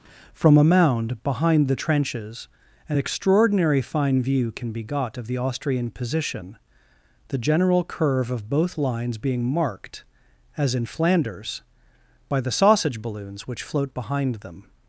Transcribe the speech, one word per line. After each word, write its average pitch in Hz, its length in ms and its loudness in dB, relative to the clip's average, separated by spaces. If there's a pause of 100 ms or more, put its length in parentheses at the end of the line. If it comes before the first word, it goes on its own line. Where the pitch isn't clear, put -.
(320)
From 151 240 6
a 151 60 8
mound 135 580 2
behind 147 460 2
the 135 80 0
trenches 123 720 -4 (420)
an 151 80 -2
extraordinary 185 840 2
fine 139 400 0
view 127 320 0
can 117 180 -6
be 113 100 -6
got 123 360 -6
of 110 100 -8
the 123 80 -4
Austrian 127 560 -2
position, 117 640 -4 (720)
the 135 100 -2
general 175 460 2
curve 131 480 0
of 107 160 -4
both 160 300 0
lines 120 400 -2
being 123 260 -2
marked, 131 640 -4 (500)
as 135 180 0
in 120 120 -2
Flanders, 143 760 -2 (680)
by 135 100 0
the 120 120 -2
sausage 160 500 2
balloons 104 440 -8
which 123 180 -10
float 139 300 -2
behind 131 420 -4
them. 98 280 -14 (240)